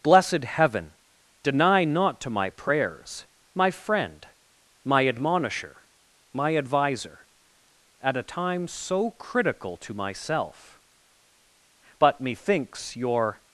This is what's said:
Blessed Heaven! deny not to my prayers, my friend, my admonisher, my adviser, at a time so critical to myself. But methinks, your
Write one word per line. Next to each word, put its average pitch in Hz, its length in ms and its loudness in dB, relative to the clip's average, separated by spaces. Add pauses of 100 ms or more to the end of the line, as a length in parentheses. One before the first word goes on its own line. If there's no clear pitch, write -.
Blessed 170 420 6
Heaven! 110 480 0 (500)
deny 170 420 4
not 156 360 0
to 131 100 -8
my 98 180 -2
prayers, - 760 -4 (260)
my 185 160 2
friend, 135 580 -4 (560)
my 135 240 2
admonisher, 131 800 -4 (440)
my 147 240 -2
adviser, 135 720 -2 (720)
at 131 160 -2
a 123 80 -4
time 180 420 -4
so 190 460 -4
critical 131 640 -4
to - 180 -14
myself. 101 840 -6 (1200)
But 147 200 6
methinks, 131 760 -4
your 117 440 -2 (120)